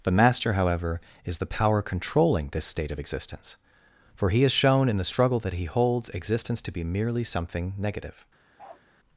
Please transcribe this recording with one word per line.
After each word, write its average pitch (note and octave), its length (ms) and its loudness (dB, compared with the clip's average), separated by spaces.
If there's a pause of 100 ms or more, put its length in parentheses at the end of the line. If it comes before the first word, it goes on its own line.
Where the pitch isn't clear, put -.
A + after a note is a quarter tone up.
The F#2+ 80 0
master, A#2 420 4
however, F2 460 0 (260)
is F2 120 -2
the - 80 -4
power G#2+ 360 2
controlling F#2 680 0
this D#2 160 0
state D2+ 260 -2
of D2 100 -6
existence, - 580 -6 (580)
for G2+ 140 0
he A2+ 140 4
has C3+ 100 4
shown C3+ 360 4
in G#2+ 80 0
the F#2 80 0
struggle B2 360 2
that F2+ 140 -4
he F2 100 -4
holds A#2+ 460 0
existence A2+ 520 -2
to - 80 -8
be E2 140 -6
merely A2+ 400 -2
something F2 520 -4
negative. - 480 -8 (920)